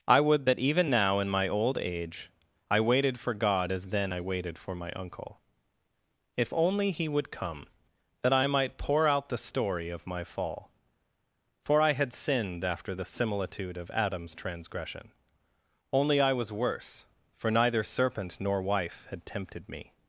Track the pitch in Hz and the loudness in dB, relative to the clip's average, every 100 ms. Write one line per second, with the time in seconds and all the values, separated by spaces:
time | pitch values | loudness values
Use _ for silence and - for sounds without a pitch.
0 | - 131 151 151 131 127 135 156 165 120 | 6 6 6 4 4 2 2 2 4 4
1 | 98 101 98 98 95 104 117 139 90 87 | 4 2 2 0 0 0 0 0 -4 -4
2 | 82 - - _ _ _ _ 107 113 127 | -6 -10 -18 _ _ _ _ 2 4 4
3 | 135 123 - 104 107 98 90 95 92 101 | 2 -2 -6 0 2 2 0 -2 -2 -2
4 | 98 90 87 92 87 80 - 90 87 - | 0 -2 -2 -2 -4 -8 -8 -8 -8 -8
5 | 92 - - - _ _ _ _ _ _ | -10 -10 -14 -16 _ _ _ _ _ _
6 | _ _ _ - 117 - 170 202 202 175 | _ _ _ -4 -2 0 0 2 -2 -2
7 | 160 147 143 - 90 76 69 _ _ _ | -2 -2 -2 -6 -6 -6 -14 _ _ _
8 | _ _ 127 131 139 139 131 - - 147 | _ _ 2 4 4 2 0 -4 0 2
9 | 156 143 - 120 - 135 104 90 85 85 | 4 2 -2 -6 -2 -2 0 -2 -4 -8
10 | - 90 87 - 87 82 - _ _ _ | -6 -6 -6 -4 -4 -6 -14 _ _ _
11 | _ _ _ _ _ _ - 151 156 135 | _ _ _ _ _ _ 2 4 4 2
12 | 131 - - 131 101 87 90 85 - 92 | 0 0 0 2 0 -2 -2 -2 -4 -6
13 | 90 - 117 101 92 - 92 90 87 113 | -6 -2 0 0 -4 -4 -6 -6 -4 -2
14 | 101 90 85 - 95 85 82 90 80 - | 0 -2 -8 -8 -8 -8 -8 -8 -8 -10
15 | - _ _ _ _ _ _ _ _ 135 | -16 _ _ _ _ _ _ _ _ 2
16 | 147 143 135 131 107 104 120 80 - - | 4 4 4 2 0 0 0 -2 -8 -12
17 | - _ _ _ 113 113 120 117 104 - | -16 _ _ _ 2 4 4 2 0 0
18 | 131 - 90 - 98 98 95 101 85 - | 0 0 -8 -2 0 0 2 0 0 -8
19 | - 87 - 104 95 87 92 80 - _ | -12 -12 -8 -8 -8 -12 -12 -12 -14 _